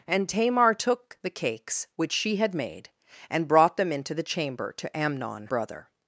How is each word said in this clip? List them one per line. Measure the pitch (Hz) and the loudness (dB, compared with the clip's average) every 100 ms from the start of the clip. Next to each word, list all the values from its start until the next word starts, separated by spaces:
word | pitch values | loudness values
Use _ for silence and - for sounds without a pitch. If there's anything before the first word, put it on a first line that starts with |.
| - | 0
And | 190 190 | 0 0
Tamar | 190 233 247 233 | 0 0 4 4
took | 214 247 240 _ - | 4 0 0 _ -10
the | 190 | -10
cakes | - 139 110 - - - | -4 -4 -4 -8 -8 -8
which | - 160 | -4 -2
she | - 220 202 | -2 -2 0
had | 220 | 0
made, | 175 113 85 - _ _ - - | -2 -6 -10 -18 _ _ -20 -4
and | 160 151 | -4 4
brought | 156 165 - | 6 6 4
them | 185 | -2
into | 143 139 | -2 -4
the | 156 | -6
chamber | 165 175 143 127 101 | -4 -4 -4 -4 -8
to | - - 156 | -8 -8 -2
Amnon | 151 139 117 107 107 | -2 -2 -6 -8 -4
brother. | 123 110 76 - _ | -2 -2 -10 -16 _